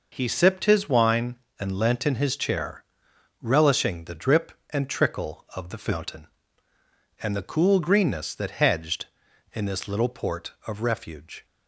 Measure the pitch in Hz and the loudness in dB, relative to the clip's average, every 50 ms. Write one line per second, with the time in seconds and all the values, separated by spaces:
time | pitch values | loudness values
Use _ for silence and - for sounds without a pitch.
0 | _ _ - - 127 117 - - 170 185 185 - - 208 214 202 170 - 139 117 | _ _ -6 -4 -4 -4 2 4 4 4 4 4 4 4 4 4 4 2 4 4
1 | 113 113 113 117 120 123 120 _ _ _ _ _ 101 98 95 95 107 117 123 - | 6 6 4 2 0 -4 -6 _ _ _ _ _ -4 -4 -2 0 2 2 2 2
2 | - 147 135 110 143 135 - - - - 101 80 76 - - - _ _ _ _ | 0 -2 0 0 -2 -2 -2 -4 -2 -2 -2 -2 -4 -8 -10 -14 _ _ _ _
3 | _ _ _ _ _ _ _ _ - 113 127 147 156 147 131 - - 113 90 82 | _ _ _ _ _ _ _ _ -2 2 4 4 6 4 4 2 -2 -2 -4 -4
4 | 82 - 85 78 - 131 143 165 - - - _ _ _ - 143 139 139 - - | -8 -10 -10 -4 2 4 4 4 2 -2 -20 _ _ _ -4 -4 -4 -4 0 0
5 | 147 131 - - 87 78 76 - _ _ - 95 90 87 - 110 - - 92 82 | 0 0 0 -4 -6 -6 -6 -12 _ _ -10 -10 -8 -8 -12 -6 -4 -4 -4 -4
6 | 80 - - 78 78 _ _ _ _ _ _ _ _ _ _ _ _ _ _ _ | -6 -8 -12 -14 -18 _ _ _ _ _ _ _ _ _ _ _ _ _ _ _
7 | _ _ _ _ - 107 101 101 95 - - 151 175 196 202 185 147 156 196 214 | _ _ _ _ -4 -2 -2 -2 -4 -4 0 2 4 4 4 2 2 2 2 2
8 | 196 147 87 78 - - - - 104 92 - - 147 135 90 80 82 82 - - | 2 0 -2 -4 -6 -10 -8 -8 -8 -8 0 2 2 2 2 0 -4 -8 -8 -8
9 | - _ _ _ _ _ _ _ _ _ - 113 104 98 98 - - - 101 104 | -8 _ _ _ _ _ _ _ _ _ -6 -4 -4 -4 -4 -6 -6 -4 -2 0
10 | 120 123 - - - 95 85 87 - - - _ _ - 107 104 113 120 113 - | 0 -2 -2 -4 -4 -4 -4 -4 -8 -14 -18 _ _ -10 -6 -4 -2 -2 -2 -4
11 | - 85 78 73 78 - - - _ _ _ _ _ | -6 -14 -14 -14 -14 -16 -18 -20 _ _ _ _ _